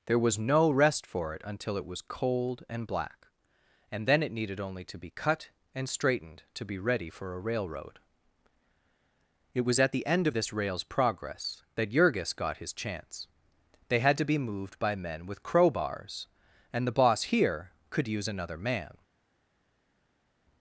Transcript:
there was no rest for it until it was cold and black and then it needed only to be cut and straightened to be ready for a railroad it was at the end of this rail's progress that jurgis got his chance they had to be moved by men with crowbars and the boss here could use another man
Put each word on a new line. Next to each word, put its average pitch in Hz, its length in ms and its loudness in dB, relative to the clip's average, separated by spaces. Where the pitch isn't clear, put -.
there 120 120 4
was 117 200 2
no 147 320 4
rest 143 340 4
for 80 280 -4
it - 120 -10
until 101 320 -4
it 80 80 -4
was 87 160 -8
cold 127 680 -4
and 117 200 -6
black - 400 -6
and 107 160 -4
then 151 160 6
it 123 80 -4
needed 101 280 -4
only 95 260 -6
to - 120 -14
be 87 140 -12
cut - 380 -2
and 131 120 -4
straightened 85 560 -2
to 117 100 -8
be 98 140 -6
ready 101 300 -2
for 92 240 -10
a 92 60 -6
railroad 92 600 -4
it 127 80 0
was 120 180 4
at 131 140 4
the 131 140 -4
end 175 220 2
of 143 100 0
this 113 200 -2
rail's 98 300 -2
progress - 800 -2
that 110 160 -2
jurgis 120 420 2
got 78 240 -4
his 82 160 -10
chance - 540 -10
they 120 100 4
had 139 180 4
to 151 80 2
be 147 140 2
moved 101 400 -6
by 107 160 0
men 87 320 -6
with 101 160 -8
crowbars 120 840 2
and 123 140 0
the 123 40 0
boss 117 320 6
here 98 480 2
could 139 180 0
use 107 200 -2
another 87 300 -4
man 101 400 -4